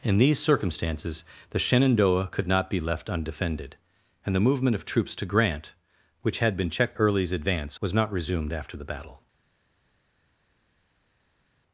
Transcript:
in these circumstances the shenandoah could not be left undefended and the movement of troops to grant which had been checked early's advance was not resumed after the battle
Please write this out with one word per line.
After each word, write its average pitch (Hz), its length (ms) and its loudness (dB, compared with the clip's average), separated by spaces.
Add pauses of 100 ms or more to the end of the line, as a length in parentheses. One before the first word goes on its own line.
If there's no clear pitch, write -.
in 101 140 2
these 139 220 4
circumstances 82 840 -2 (280)
the 95 80 -2
shenandoah 104 680 4
could 92 200 -4
not 95 220 2
be 95 100 0
left 82 300 -4
undefended 78 680 -4 (500)
and 95 100 0
the 95 40 4
movement 127 360 2
of 95 100 -8
troops - 300 0
to - 100 -6
grant 92 480 0 (480)
which - 180 -2
had 110 180 2
been 90 120 0
checked - 260 -2
early's 101 400 2
advance 80 480 -2
was 92 140 -2
not 107 180 2
resumed 85 400 -2
after 78 240 -8
the 71 80 -10
battle 69 380 -10 (2500)